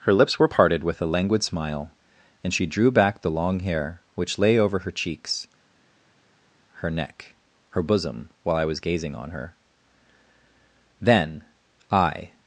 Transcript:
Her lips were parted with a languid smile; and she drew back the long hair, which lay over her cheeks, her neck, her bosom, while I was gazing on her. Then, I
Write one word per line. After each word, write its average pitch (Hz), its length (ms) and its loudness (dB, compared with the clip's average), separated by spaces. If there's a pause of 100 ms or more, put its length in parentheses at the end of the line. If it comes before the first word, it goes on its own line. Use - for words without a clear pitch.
Her 104 140 4
lips 127 240 4
were 156 80 4
parted 85 360 4
with 82 200 -4
a 85 40 -2
languid 95 380 0
smile; 76 460 -6 (520)
and 90 120 -4
she 92 120 -2
drew 107 240 2
back 104 300 2
the 87 100 -2
long 87 300 -2
hair, 85 400 -4 (140)
which - 240 -6
lay 110 200 4
over 101 220 0
her 95 100 -8
cheeks, - 560 -8 (1300)
her 85 120 -4
neck, - 460 -8 (340)
her 92 140 -4
bosom, 80 480 -2 (100)
while 82 140 -2
I 80 100 0
was 80 140 -4
gazing 80 340 -4
on 65 160 -12
her. 65 260 -12 (1400)
Then, 82 440 2 (480)
I 87 400 0 (160)